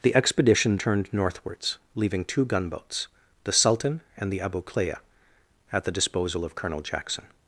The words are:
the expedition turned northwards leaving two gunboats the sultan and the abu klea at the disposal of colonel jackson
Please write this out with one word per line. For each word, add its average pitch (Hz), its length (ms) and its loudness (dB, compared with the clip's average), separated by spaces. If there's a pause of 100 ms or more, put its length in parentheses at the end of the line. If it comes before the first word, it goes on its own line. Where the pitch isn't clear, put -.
the 123 120 4
expedition 113 600 4
turned 101 360 0
northwards - 640 -4 (160)
leaving 101 300 0
two - 200 0
gunboats 92 640 -4 (360)
the 98 80 -4
sultan 131 500 2 (140)
and 98 160 -2
the 95 80 -4
abu 95 220 -4
klea 87 340 -2 (760)
at 98 120 0
the 95 80 -2
disposal 87 520 -2
of 82 100 -10
colonel 80 260 -6
jackson - 440 -8 (240)